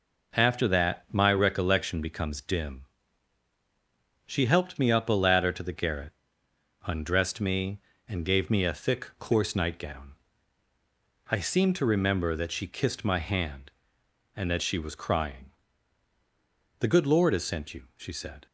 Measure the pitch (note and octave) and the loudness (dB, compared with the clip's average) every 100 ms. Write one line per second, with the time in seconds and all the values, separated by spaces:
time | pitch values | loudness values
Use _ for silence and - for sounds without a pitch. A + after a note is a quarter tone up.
0 | _ _ _ - A#2+ A#2+ A2+ F#2 F2 - | _ _ _ 2 2 4 2 4 2 -2
1 | _ G2+ G2+ G2+ G2+ - F#2 F#2+ - E2 | _ 2 4 6 2 2 2 2 0 -4
2 | D#2+ - D#2 D2 - F2 D2+ C2 C2+ _ | -6 -4 -6 -6 -4 -4 -4 -10 -18 _
3 | _ _ _ _ _ _ _ _ _ _ | _ _ _ _ _ _ _ _ _ _
4 | _ _ - - A#2 F3 F3+ - B2+ A2+ | _ _ -6 -2 4 2 2 0 2 2
5 | A2+ G#2 F#2 F#2 F2+ E2+ F2 E2 E2 D2 | 2 2 4 4 4 -2 -8 -4 -4 -4
6 | D2 _ _ _ _ _ _ _ - D#2+ | -8 _ _ _ _ _ _ _ -6 -4
7 | D#2 F#2 F#2 - G2 F#2+ F#2+ G2+ _ _ | 0 2 2 -2 -2 -2 -4 -8 _ _
8 | - F#2+ D#2+ F#2+ F2+ G#2 F2+ D#2+ - B2 | -8 -6 0 0 2 0 0 -2 -4 -4
9 | - _ - A2+ G2+ G2+ E2+ E2 D2+ C#2+ | -6 _ 0 0 2 -2 -4 -4 -12 -14
10 | C#2 C#2+ _ _ _ _ _ _ _ _ | -18 -20 _ _ _ _ _ _ _ _
11 | _ _ - G#2+ - F#3 F#3+ F#3 B2 G#2 | _ _ -6 -4 0 2 2 2 2 2
12 | G2 G2 E2+ D#2+ E2+ - G2 - B2+ - | 2 0 0 -2 -4 -6 -8 -4 -4 -2
13 | G#2 F2+ D#2+ G2 D#2+ C#2 C2+ _ _ _ | -2 -2 0 -2 -2 -8 -18 _ _ _
14 | _ _ _ - F2+ F2 - F2+ D#2 - | _ _ _ -6 -2 -2 -2 -4 -6 -10
15 | - F2 D2 C2 - _ _ _ _ _ | -2 0 0 -8 -20 _ _ _ _ _
16 | _ _ _ _ _ _ _ _ A#2 E3+ | _ _ _ _ _ _ _ _ 2 2
17 | C#3 D#3+ F3 F#2 - D#2+ D2+ C2+ C2+ _ | 4 2 4 0 -2 -6 -6 -14 -18 _
18 | - E2+ D2+ C#2+ - | -12 -10 -12 -14 -20